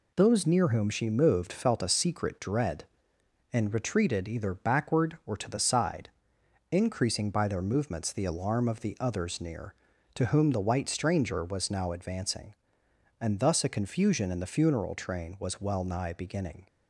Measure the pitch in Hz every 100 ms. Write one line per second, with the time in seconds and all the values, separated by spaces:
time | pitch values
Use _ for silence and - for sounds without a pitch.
0 | _ - 208 233 156 180 170 113 104 -
1 | 113 110 160 90 87 - 131 117 92 -
2 | 175 - - - - 107 107 76 - _
3 | _ _ _ _ _ 120 107 110 - 214
4 | 202 104 95 117 101 92 113 135 - 160
5 | 160 165 - 104 - 107 - 123 90 -
6 | - _ _ _ _ _ _ 180 220 -
7 | 120 - 104 104 104 98 95 135 143 82
8 | - - 95 82 98 117 120 110 107 -
9 | 127 101 87 - 82 80 98 - _ _
10 | _ - 131 147 151 117 98 131 - -
11 | 147 175 104 87 87 98 - 98 90 87
12 | 98 92 95 - 95 - _ _ _ _
13 | _ _ 117 101 139 165 - - 98 -
14 | 208 165 95 90 92 - 160 131 87 85
15 | - 90 82 98 92 - 101 95 92 90
16 | 87 87 92 101 90 90 - _